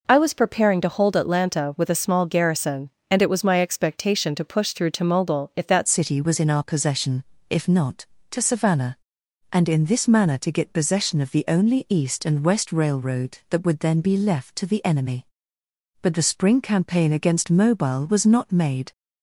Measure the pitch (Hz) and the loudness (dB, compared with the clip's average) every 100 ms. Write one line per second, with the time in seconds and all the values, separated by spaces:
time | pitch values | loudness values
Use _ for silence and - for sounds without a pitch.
0 | - 269 311 - 233 - 214 180 175 - | 4 4 4 0 -2 2 2 2 -2 0
1 | 202 175 - 175 185 160 143 143 170 170 | 0 2 0 0 0 -2 -4 -4 -2 -2
2 | - 180 170 170 170 156 151 139 139 _ | 0 0 0 0 0 -2 -4 -6 -10 _
3 | _ 190 196 185 202 180 180 - 160 - | _ 2 2 2 0 0 0 -2 -4 -2
4 | 208 208 160 147 160 214 208 - 170 - | -4 -2 -2 -6 -4 -4 -4 -4 -4 -2
5 | 175 175 175 147 143 - - 185 - - | 0 0 0 -4 -4 -8 0 0 2 -2
6 | 160 143 160 156 156 147 - 151 151 139 | 0 -2 -2 0 0 0 -2 -2 -2 -2
7 | 135 127 - - _ 165 - 180 131 - | -2 -4 -6 -20 _ -2 2 0 0 -6
8 | - - _ - - 226 214 156 127 131 | -20 -20 _ -6 -2 0 0 0 -2 -8
9 | _ _ _ _ _ 180 170 160 156 233 | _ _ _ _ _ 0 2 2 2 0
10 | - 226 185 135 - 156 - 170 151 190 | 4 4 4 0 -2 -4 -2 -2 0 0
11 | - 156 135 151 - 170 220 262 - 180 | 0 -2 0 -2 0 2 2 0 0 -2
12 | 131 - 156 147 156 214 - 160 151 139 | 0 -4 -2 0 0 0 -2 -2 0 -2
13 | 127 127 127 - _ 170 180 156 160 160 | -4 -4 -6 -10 _ -2 0 0 0 0
14 | 185 196 208 143 - - 180 208 - 147 | 0 0 0 -2 -6 -10 -4 -2 0 0
15 | 131 123 _ _ _ _ _ _ _ _ | -2 -6 _ _ _ _ _ _ _ _
16 | 185 165 151 - 190 262 - 202 175 175 | -2 0 -2 0 2 2 2 -2 0 0
17 | 160 151 175 170 - 175 226 214 139 131 | 2 2 0 0 2 2 4 2 -2 -2
18 | 151 208 214 233 - 175 151 131 131 _ | -2 2 4 2 2 0 0 -2 -8 _
19 | _ _ | _ _